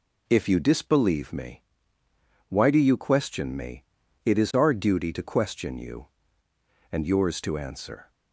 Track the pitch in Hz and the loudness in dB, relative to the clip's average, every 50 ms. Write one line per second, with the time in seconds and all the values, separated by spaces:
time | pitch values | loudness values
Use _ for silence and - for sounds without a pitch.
0 | _ _ _ _ _ _ 120 110 - - 92 87 73 139 160 - - _ 156 143 | _ _ _ _ _ _ 2 2 4 2 0 2 4 2 0 0 2 _ 2 2
1 | 120 98 82 73 67 - - 71 64 62 - - _ _ _ _ _ _ _ _ | 4 2 0 -2 -4 -8 -10 -10 -10 -10 -16 -18 _ _ _ _ _ _ _ _
2 | _ _ _ _ _ _ _ _ _ _ 92 98 113 143 143 156 143 131 131 113 | _ _ _ _ _ _ _ _ _ _ 0 2 4 4 4 4 4 4 2 2
3 | - - 135 143 - - - - 73 65 65 67 62 62 62 64 _ _ _ _ | 2 0 0 2 0 -4 -8 -8 -6 -6 -6 -8 -8 -10 -12 -14 _ _ _ _
4 | _ _ _ _ _ 113 104 107 107 - - 123 143 160 131 101 95 107 95 87 | _ _ _ _ _ 2 2 2 2 2 2 2 2 2 0 2 2 2 2 2
5 | 82 85 80 - 90 - - 127 107 - - - - 78 64 62 58 60 60 60 | 0 -4 -6 -6 -10 -4 -2 -2 -2 -2 -6 -10 -10 -8 -8 -8 -10 -12 -12 -14
6 | 64 _ _ _ _ _ _ _ _ _ _ _ _ _ _ _ _ _ - 82 | -14 _ _ _ _ _ _ _ _ _ _ _ _ _ _ _ _ _ -4 -4
7 | 76 78 95 95 98 87 80 - - 87 76 76 71 65 62 - - - 57 - | 0 0 2 2 2 0 -2 -4 -6 -6 -6 -6 -6 -8 -12 -12 -14 -14 -16 -16
8 | - _ _ _ _ _ | -18 _ _ _ _ _